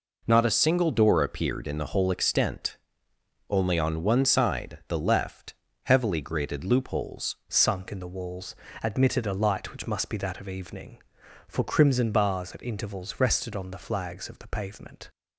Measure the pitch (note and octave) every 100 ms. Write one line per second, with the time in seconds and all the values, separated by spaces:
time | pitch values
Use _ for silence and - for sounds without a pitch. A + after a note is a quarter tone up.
0 | _ _ - A#2 A2+ - D#3 F3 E3+ A2
1 | G#2+ E2+ C#2+ - D2+ A1+ A1 D2+ D2+ G2+
2 | F#2+ F#2 - - G2+ - - - _ _
3 | _ _ _ _ _ G2 F#2 E2+ D#2+ D#2+
4 | F2 A#2+ C3+ - A2+ B1+ G#1 - _ D#2+
5 | F2 A2 - - - _ _ _ - C3
6 | A#2+ E2 C#2 D#2+ D2 D2 F2 B2+ C3 D#2
7 | G#1+ - - - _ - - F#2+ - G2
8 | F2+ F#2 F2+ F2+ - - - - A2 G#2
9 | C3 - G#2+ F#2+ G#2+ F#2+ - - - G#2+
10 | - G#2 F#2+ F2+ G2 F#2+ F2+ G2+ - A#2
11 | _ _ - - - - A#2 - C#3+ B2
12 | A2+ G#2+ G2+ F#2 F2+ - B2 G#2 G2+ G2+
13 | F2+ - B2+ - - G#2 F#2 F#2 - G#2
14 | F2+ F2+ - F#2 - - G2 - - -
15 | - _ _